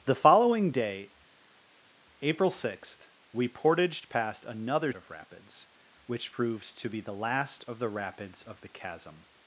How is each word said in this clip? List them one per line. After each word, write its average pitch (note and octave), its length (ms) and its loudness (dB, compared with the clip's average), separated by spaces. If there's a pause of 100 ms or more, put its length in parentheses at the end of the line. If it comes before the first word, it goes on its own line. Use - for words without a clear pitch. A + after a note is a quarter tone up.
The C3+ 100 4
following G#3 560 8
day, G#2 400 -2 (1080)
April D#3 300 2
sixth, - 580 -8 (240)
we A#2+ 160 0
portaged E3 640 2
past A2 340 -2
another B2 500 -2
of F#2 140 -14
rapids, - 600 -18 (360)
which - 300 -8
proved A#2 480 -4
to A#2+ 100 -6
be A2+ 100 -6
the G#2 120 -10
last A#2+ 560 -4
of A#2 100 -10
the A#2+ 100 -2
rapids G2+ 540 -8
of - 180 -18
the G#2+ 80 -18
chasm. E2 580 -14 (200)